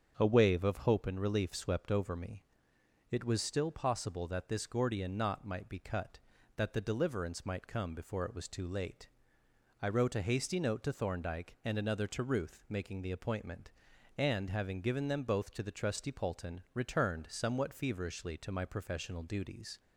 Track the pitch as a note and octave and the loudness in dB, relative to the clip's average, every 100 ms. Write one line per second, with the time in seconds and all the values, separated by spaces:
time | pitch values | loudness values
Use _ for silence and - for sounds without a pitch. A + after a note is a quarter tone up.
0 | _ - A2 A#2 G#2 F2 G2 G2 - G#2 | _ 2 6 8 8 6 2 2 4 4
1 | - F#2+ G2+ G#2 F#2 - - F2 - G2+ | 2 -2 2 2 0 -2 0 -2 2 0
2 | F#2+ F2 F2 G#2 _ _ _ _ _ _ | 2 -4 -6 -10 _ _ _ _ _ _
3 | _ B2 A#2+ A2 - C#3+ D#3+ - C3 A#2 | _ -2 2 2 2 0 0 0 0 0
4 | G#2+ F2 F2 F#2 - G#2+ - A#2 B2 G#2+ | -2 -2 -2 -2 -2 -4 0 2 2 2
5 | F#2 G2 A2 G2 G#2 F#2 - F#2+ - G#2+ | -2 0 0 -2 -4 -6 -6 -10 -4 -4
6 | - - _ - - - G#2+ A2+ G2+ A2 | -4 -14 _ -20 -14 -2 0 0 -2 0
7 | E3+ A2+ E2+ E2+ - F#2 - A#2 F2+ E2 | 0 0 -2 -4 -4 -4 -4 -2 -2 -4
8 | - G2 F2 F2+ - - F2 G2 F2+ - | -4 -2 -2 -4 -8 -6 -4 -2 -4 -6
9 | - _ _ _ _ _ _ _ G#2 A2+ | -20 _ _ _ _ _ _ _ 0 4
10 | B2 A2+ F#2+ B2+ - F3+ C#3+ A2 - - | 4 2 2 2 2 2 2 2 -2 0
11 | G#2 F2+ F2 E2 F2 - A2+ G#2+ G#2 G#2 | 0 0 -2 -4 -6 -6 -2 0 2 0
12 | G#2 - B2+ A#2+ D#2 - - G2+ - F#2+ | 0 -2 0 0 0 -10 -4 -4 -2 -4
13 | F#2 F#2 - A2 F#2 E2+ - - - - | -2 -2 -2 -2 -4 -10 -12 -20 -20 -20
14 | - - C#3+ G#2+ G2 G#2 F#2+ F#2 G#2 C3 | -12 0 2 2 0 0 0 0 0 0
15 | C#3+ C#3+ A#2+ G2+ - - G2+ - G#2 - | 0 0 2 2 0 -6 -6 -2 -2 -2
16 | - - F#2 - F2+ E2+ - B2 B2 - | -6 -4 -4 -4 -8 -8 -6 -4 -2 2
17 | A2+ E2 D#2 - A#2 B2+ C#3 - C#3 F#2 | 2 0 -6 -4 -2 0 -2 -2 -4 -2
18 | F2 - F2 D#2+ - F#2 F#2 G#2+ - E2+ | -4 -4 -6 -6 -4 -4 -2 -4 -4 -6
19 | - F2 D#2+ G2+ F#2 F#2 G#2+ - _ | -4 -6 -4 -4 -4 -8 -12 -14 _